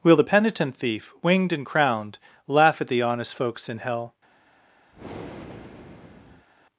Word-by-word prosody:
Will 165 -1 +8
the 150 - +5
penitent 195 - +1
thief, 115 -5 -6
winged 180 0 +2
and 140 -5 -4
crowned, 115 -8 -1 0.3
laugh 155 +2 +5
at - - -5
the 125 -2 0
honest 120 -1 -3
folks 120 -2 -6
in 115 -2 -9
hell? 120 -1 -7
130 Hz, 125 wpm, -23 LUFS, 120-165 Hz, 0.3 s, Will